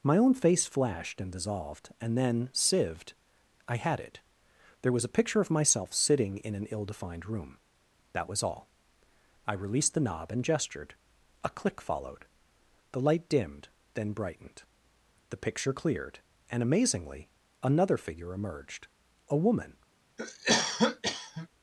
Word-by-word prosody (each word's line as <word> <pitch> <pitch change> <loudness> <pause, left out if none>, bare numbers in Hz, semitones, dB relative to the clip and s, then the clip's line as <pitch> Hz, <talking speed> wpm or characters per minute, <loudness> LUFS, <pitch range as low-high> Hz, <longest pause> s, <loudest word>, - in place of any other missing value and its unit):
My 145 +5 +5
own 255 +4 +8
face 175 -8 +5
flashed 115 - -2
and 95 -2 -8
dissolved 90 -5 -7
and 115 +1 -1
then, 125 -1 +1
sieved, 85 - +2 0.5
I 120 - -2
had 115 - -1
it. - - -14 0.6
There 125 - +3
was 120 -1 +2
a 125 - -7
picture 225 -1 +4
of 175 - -2
myself 150 -2 +5
sitting 115 -9 +4
in 105 0 -7
an 100 +1 -6
ill 105 -2 -5
defined 90 -4 -10
room; 90 -12 -8 0.5
that - - -3
was - - 0
all. - - -4 0.8
I 105 - -1
released 105 +10 +1
the - - +1
knob 85 - -3
and 125 +3 -2
gestured. 155 +3 -2 0.5
A - - -1
click - - -4
followed. - - -7 0.7
The 125 - -3
light 160 +3 +3
dimmed, 75 - -1 0.3
then 105 -1 -4
brightened. 105 -6 -9 0.7
The - - -9
picture - - -2
cleared, - - -3 0.3
and 120 0 -1
amazingly, 200 - +1 0.3
another 155 +9 +4
figure 85 +3 -10
emerged, 95 -9 -9 0.4
a 145 - +2
woman. 225 +10 +2
120 Hz, 140 wpm, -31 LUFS, 95-150 Hz, 0.8 s, own